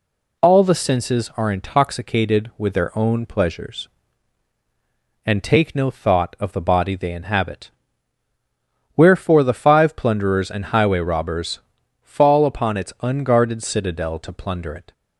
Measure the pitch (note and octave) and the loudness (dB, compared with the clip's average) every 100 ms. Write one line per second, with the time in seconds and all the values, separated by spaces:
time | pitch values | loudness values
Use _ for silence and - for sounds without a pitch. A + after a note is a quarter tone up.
0 | _ _ _ _ E3+ F#3+ F#3 E3 - B2+ | _ _ _ _ 4 6 4 0 0 -2
1 | - B2 A2+ - A2 F#2+ - C#3+ C#3 - | 0 -4 -2 -4 -4 -4 0 0 0 -4
2 | - A#2 A2 G#2+ A2+ - G#2 F#2+ - A2 | -4 -2 2 0 -2 -6 -4 -2 -2 -2
3 | A2+ A#2 A#2 - F2 - - - - _ | -2 -2 -4 -2 -2 -2 -14 -14 -18 _
4 | _ _ _ _ _ _ _ _ _ _ | _ _ _ _ _ _ _ _ _ _
5 | _ _ - G#2 - - E3 C#3 C3+ - | _ _ -4 -2 2 2 2 -2 -4 -2
6 | A2 F2+ E2+ - G2 G2 E2+ F2+ F2+ F#2+ | 0 2 0 -6 -8 -4 0 0 0 -4
7 | F2 E2+ E2+ G2+ F2+ - - _ _ _ | -6 -8 -4 -4 -4 -10 -20 _ _ _
8 | _ _ _ _ _ _ _ _ _ - | _ _ _ _ _ _ _ _ _ 4
9 | E3+ F#3 - D#3 B2+ A#2+ D3 D3+ D#3+ - | 6 6 4 2 2 2 4 4 2 0
10 | B2 G#2+ G2 F#2+ F#2 G#2 G2 A2+ G#2 F#2 | -2 0 0 0 -2 -8 -2 0 2 0
11 | E2+ E2 E2 E2 E2 - _ _ _ _ | -2 -4 -4 -6 -6 -12 _ _ _ _
12 | _ - C#3+ D3 D3 - A#2 G2+ F#2 - | _ 2 2 4 0 -2 -4 -4 -8 -8
13 | B2 C#3 C3 A#2+ A#2 A2+ - A2 F#2+ E2 | -6 -6 0 2 2 -4 -6 -4 -4 -6
14 | D#2+ D#2+ - - - F2+ E2 D2 _ _ | -6 -8 -12 -12 -8 -8 -10 -14 _ _
15 | _ | _